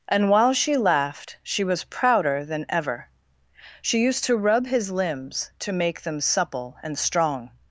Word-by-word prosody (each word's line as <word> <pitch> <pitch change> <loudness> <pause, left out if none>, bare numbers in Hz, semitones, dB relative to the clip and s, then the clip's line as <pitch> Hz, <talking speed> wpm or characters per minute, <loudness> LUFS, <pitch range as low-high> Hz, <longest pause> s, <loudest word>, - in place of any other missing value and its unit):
And, 200 0 +2
while 225 +5 +6
she 285 +2 +2
laughed, 145 - 0
she 200 - -1
was 185 -2 -1
prouder 150 - +1
than 155 0 -6
ever. 145 - -3 0.7
She 230 - +2
used 255 +2 +1
to 245 -1 +3
rub 220 +4 +2
his 250 -6 -1
limbs 160 -8 -4
to 205 - -4
make 170 -3 -2
them 155 -3 -6
supple 130 -7 0
and 155 -2 -7
strong. 145 -8 0
175 Hz, 165 wpm, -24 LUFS, 145-225 Hz, 0.7 s, while